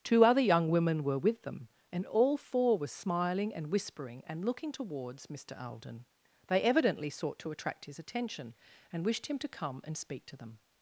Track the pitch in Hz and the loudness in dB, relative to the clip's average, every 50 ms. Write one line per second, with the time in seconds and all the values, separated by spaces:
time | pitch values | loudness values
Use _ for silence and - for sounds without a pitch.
0 | _ - 233 233 226 226 247 269 262 208 170 170 165 160 165 170 170 165 160 156 | _ 4 8 8 10 10 8 6 6 6 6 6 6 4 4 4 4 4 2 2
1 | 143 139 135 135 139 214 226 - - 131 - - 123 - _ _ _ _ - 180 | 0 0 0 2 2 0 0 0 -10 -12 -10 -10 -14 -16 _ _ _ _ -6 -6
2 | 190 - - 220 247 277 294 277 - - - 247 254 247 226 170 147 135 - - | -6 0 4 4 4 4 4 -2 -4 -2 0 2 4 4 4 2 0 -6 -8 -8
3 | - 190 175 175 175 180 180 190 208 220 - - 151 151 175 202 - - _ - | -4 -2 0 2 2 2 0 0 -2 -2 -4 -6 -4 -2 -2 -2 -2 -4 _ -10
4 | 139 120 120 131 - - 156 160 180 226 247 - - 302 - - 254 190 151 135 | -10 -10 -10 -12 -10 -8 -8 -4 -2 -2 -4 -4 -8 -10 -8 -8 -8 -6 -6 -6
5 | 127 123 127 139 - - 151 139 - - 131 - 123 120 113 113 - 123 117 113 | -6 -8 -10 -12 -12 -12 -12 -12 -12 -14 -12 -10 -10 -10 -10 -10 -12 -12 -12 -12
6 | 123 _ _ _ _ _ _ _ _ - 185 190 - 226 254 311 262 214 156 - | -14 _ _ _ _ _ _ _ _ 0 0 4 4 4 4 6 4 4 2 0
7 | 147 147 - - - 143 - - - 156 151 - - 147 - _ - - 143 - | -4 -6 -4 -4 -4 -4 -4 -6 -8 -8 -8 -6 -6 -8 -8 _ -14 -14 -12 -12
8 | 160 - - 240 247 226 - - 127 113 117 _ - - - - _ _ - 165 | -14 -8 -6 -6 -6 -6 -8 -10 -12 -12 -14 _ -20 -20 -20 -20 _ _ -6 -2
9 | 165 214 226 - - - 285 269 - 277 - - 180 143 127 135 - 143 156 - | -2 -2 -2 -2 -4 -6 -6 -4 -6 -8 -6 -6 -6 -6 -6 -8 -8 -8 -8 -8
10 | - _ 143 127 _ - 143 131 120 113 110 107 _ _ _ _ | -8 _ -10 -10 _ -14 -16 -14 -14 -16 -16 -18 _ _ _ _